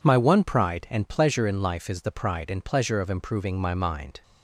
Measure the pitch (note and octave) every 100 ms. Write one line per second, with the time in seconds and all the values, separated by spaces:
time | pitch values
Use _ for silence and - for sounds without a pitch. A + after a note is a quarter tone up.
0 | D3+ B2+ B2 G3 F#3 B2+ F#2 E2+ - A2+
1 | G2+ - D#3 C3 G#2+ G2 G2 E2+ - F2
2 | G#2+ - G#2+ E2+ D#2+ F#2+ - C#3 B2 G#2+
3 | F#2+ F#2 - G#2+ F#2+ F#2+ F#2 F2+ F2+ D2+
4 | D2 - _ _